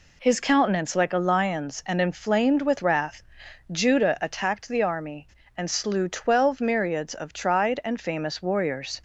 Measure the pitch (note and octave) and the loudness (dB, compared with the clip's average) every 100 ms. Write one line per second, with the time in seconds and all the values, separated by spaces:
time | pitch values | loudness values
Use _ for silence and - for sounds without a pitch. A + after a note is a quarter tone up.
0 | _ _ B3+ A#3+ - C#4 A3+ F3+ D#3+ F#3 | _ _ 2 2 4 4 4 2 0 0
1 | F3 F3+ F3+ F#3 G3 E3 C#3+ - - F3+ | 2 2 2 2 2 -2 -6 -8 -4 0
2 | F3+ - A3 G#3+ B3 D4 C#4+ C#4 F3+ D3+ | 0 -2 0 2 4 2 0 0 2 0
3 | D3+ - - - - - - E3 A#3 C4+ | -2 -10 -20 -20 -20 -20 -10 0 2 4
4 | G3 - D#3+ - F#3+ G#3 - A#3+ G3 E3 | 4 0 -4 -2 -4 -4 -4 0 0 -2
5 | D#3 D3 - _ - - F3 - G#3+ G3 | -8 -14 -18 _ -16 -8 -4 -4 -2 -2
6 | F#3 - - A#3+ C4+ C4+ A#3 A3+ F3+ D#3+ | -2 -2 2 4 4 0 -2 0 0 -2
7 | D3+ - D3+ - F#3 F3+ G#3+ B3 - A#3 | -6 -10 -12 -4 0 2 2 -2 -4 -6
8 | - D#3+ D#3 - F3+ G3+ E3 C3+ C#3 - | -4 -4 -4 -4 -2 -2 -2 -4 -8 -12